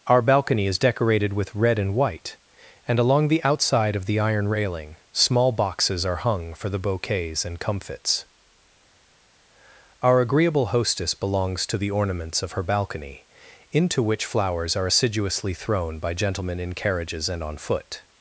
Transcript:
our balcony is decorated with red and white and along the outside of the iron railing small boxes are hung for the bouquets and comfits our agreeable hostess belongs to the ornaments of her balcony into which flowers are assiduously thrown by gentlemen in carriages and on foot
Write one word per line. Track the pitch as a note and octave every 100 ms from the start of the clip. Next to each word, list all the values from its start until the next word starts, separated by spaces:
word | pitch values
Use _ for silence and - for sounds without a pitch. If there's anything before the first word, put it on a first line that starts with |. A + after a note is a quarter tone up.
| -
our | B2+
balcony | A#2 C#3 C3+ A#2
is | G2 F#2
decorated | B2+ - A2+ A2 G#2
with | G2+ G2
red | G#2 A#2 G#2+
and | F#2+
white | G#2 C3+ F2 - - _ _ - - -
and | A#2+
along | A#2+ C#3+ D3+
the | D#3
outside | C#3 D3 - B2 G#2+
of | G2+ F#2
the | G#2
iron | G#2+ G#2+ G2+
railing | G#2+ G2+ E2 D2+ D#2 _
small | - - A#2+ B2+
boxes | A2 G2+ E2+ - F2+
are | F2+
hung | F2 A#2 G2 E2
for | E2 G#2
the | F#2+
bouquets | G2 F#2+ - G2+ E2+ D#2+
and | F2 E2+
comfits | - G2+ - C2+ - - - _ _ _ _ _ _ _ _ _ _ _ _ _ - - _ _
our | B2+ B2+
agreeable | A#2+ C#3 E3+ D3+ A#2
hostess | B2 A2 - F2+
belongs | - G2+ G2 F#2 F2+ -
to | G#2
the | G2+
ornaments | G2+ G2+ F2 E2 -
of | F#2
her | -
balcony | F2+ G2+ G2+ D#2+ C#2+ C#2 _ - - - _
into | D3 F3 -
which | A2 G#2+ -
flowers | A2+ F#2+ F2 E2+ G2
are | F#2
assiduously | - B2 G#2+ G2 - G2+
thrown | F2 - G2+ E2+ D#2+
by | E2
gentlemen | F2 G2+ F#2+ F2+ F2
in | F2+
carriages | F2 G#2 F2+ E2 E2 D#2
and | E2+
on | D#2 D2+
foot | - G2+ - - _ _